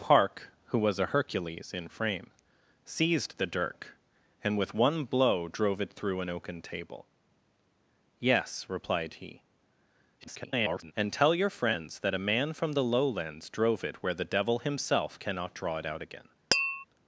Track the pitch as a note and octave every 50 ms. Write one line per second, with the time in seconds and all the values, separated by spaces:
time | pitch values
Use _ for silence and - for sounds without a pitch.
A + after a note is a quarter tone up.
0 | - - D3+ B2 G2 G2 - - - - _ _ _ - - A#2 G#2+ G#2+ F#2+ F#2+
1 | F#2+ - - C#3+ C#3 - - G2 F2 E2 E2 F2 F2 - - F2+ E2+ D#2+ - -
2 | A2+ A2 G2 E2+ - - _ _ _ _ _ _ _ _ _ _ _ - - -
3 | D#3+ E3 E3+ C#3 - - - - F#2+ F2 - F#2 F2 - - - - - - _
4 | _ _ _ _ _ _ _ _ - A2 G#2 G#2 G2 - - G#2+ - C#3 E3 E3
5 | C#3 - - B2+ C3 B2 G2+ F2+ E2+ E2+ - - G#2+ G2+ G2 F#2+ G2+ - - -
6 | - G2+ F#2 F#2 F#2 F2+ F2 F2 - - F2 E2+ - - - F2 E2+ - - G#1+
7 | - _ _ _ _ _ _ _ _ _ _ _ _ _ _ _ _ _ _ _
8 | _ _ _ _ A#2+ B2 B2 G2 - - - - - - F#2+ F2+ - - F#2+ E2+
9 | E2 D#2+ - - F#2 E2+ - - _ _ _ _ _ _ _ _ _ _ _ _
10 | _ _ _ _ - - - - - - - B2 A2 F#2+ E2+ F#2 - D#2+ - A2
11 | G#2 G2+ - - C#3+ D#3 E3+ E3+ G3 G3+ - - B2 A2 A2 E2+ D#2+ D#2 - -
12 | - G2 F#2 F#2+ F#2+ G#2 G#2+ A#2+ C#3 D#3 D#3+ - E3+ D#3 D3 C#3+ C3 A#2+ A#2 B2
13 | C#3+ C#3 A2 F#2 E2 D#2 D2+ D#2 - - - A2 A2 A#2 A2+ G2 - D2+ C#2+ -
14 | - F#2 F2 D#2+ F2 F2+ - G2 G2+ A#2 A#2 A#2+ - C#3+ C#3+ C3+ - - D3 A2+
15 | D#2 D2 - - - G#2 F#2+ F2+ F2 F2+ _ - F#2+ F2 D#2+ D#2+ D#2+ D#2 D2+ D#2
16 | D#2+ - - - - - _ _ _ _ - - C6+ - C6+ C6+ C6+ _ _ _
17 | _